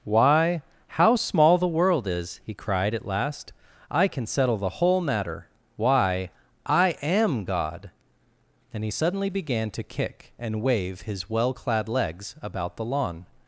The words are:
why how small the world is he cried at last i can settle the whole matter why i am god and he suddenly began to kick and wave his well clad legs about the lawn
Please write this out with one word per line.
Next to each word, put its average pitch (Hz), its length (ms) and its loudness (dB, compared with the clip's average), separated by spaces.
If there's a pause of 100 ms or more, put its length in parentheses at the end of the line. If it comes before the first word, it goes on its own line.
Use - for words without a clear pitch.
why 151 600 2 (240)
how 208 280 4
small 170 420 6
the 180 100 2
world 165 400 2
is 87 360 -2
he 110 100 -8
cried 101 400 0
at 113 120 -4
last 110 480 -4 (360)
i 175 180 2
can 127 180 -4
settle 123 320 2
the 98 120 -2
whole 180 320 2
matter 95 480 -4 (260)
why 98 560 0 (340)
i 170 360 2
am 160 440 0
god 87 480 -4 (840)
and 107 120 -4
he 107 60 -2
suddenly 190 420 -2
began 139 400 -2
to - 140 -8
kick - 540 -8
and 110 240 -4
wave 95 400 0
his 101 280 -8
well 117 240 0
clad 110 360 -2
legs 98 540 -4
about 92 340 -6
the 113 80 -6
lawn 110 420 -4 (220)